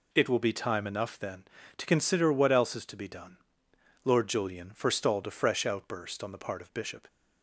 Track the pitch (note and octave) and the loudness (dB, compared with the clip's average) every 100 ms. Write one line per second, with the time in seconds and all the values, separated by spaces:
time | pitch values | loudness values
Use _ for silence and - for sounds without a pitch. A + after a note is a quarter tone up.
0 | _ - C#3 A#2+ A#2 G#2 B2 G#2+ G2+ G2+ | _ 2 4 4 2 0 -2 -2 -2 -4
1 | A#2 - G2 F#2 _ - - - - D#3+ | -4 -6 -10 -10 _ -20 -20 -14 0 0
2 | - F3+ E3 C#3 C3+ C3 A#2+ A#2 - G2+ | 2 2 2 4 6 6 4 -4 -12 -12
3 | G2 F#2 F2 - _ _ _ _ _ _ | -12 -12 -16 -20 _ _ _ _ _ _
4 | C3 B2 A2 A#2 F#2+ F2+ F2+ - C3 - | 2 2 2 -2 -2 -8 -14 -2 0 2
5 | B2+ G2+ G2+ - B2 G#2 A#2+ G2+ _ F#2+ | 0 0 -4 0 0 2 -2 -4 _ -12
6 | F2+ - G2+ F#2+ - F#2+ F2+ - G#2+ - | -10 -10 -10 -8 -8 -8 -8 -8 -8 -12
7 | - _ _ _ | -20 _ _ _